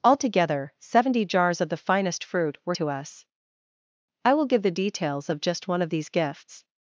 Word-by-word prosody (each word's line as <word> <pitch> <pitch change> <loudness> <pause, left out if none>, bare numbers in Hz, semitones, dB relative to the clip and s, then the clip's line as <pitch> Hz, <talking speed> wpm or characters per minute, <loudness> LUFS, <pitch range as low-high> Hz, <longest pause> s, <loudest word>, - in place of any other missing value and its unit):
Altogether, 180 - +3
seventy 235 -2 +3
jars 175 -1 +2
of 175 - 0
the 170 - -3
finest 185 +1 0
fruit 165 -6 -2
were 180 - -1
to 160 -4 -2
us. 140 +1 -9 1.0
I 250 +3 +6
will 305 0 +3
give 245 -4 +2
the 200 - +3
details 175 -6 -3
of 155 -3 -2
just 175 +3 -2
one 180 0 0
of 170 - -1
these 160 -2 -4
gifts. 160 -5 -4
175 Hz, 185 wpm, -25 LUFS, 155-205 Hz, 1.0 s, I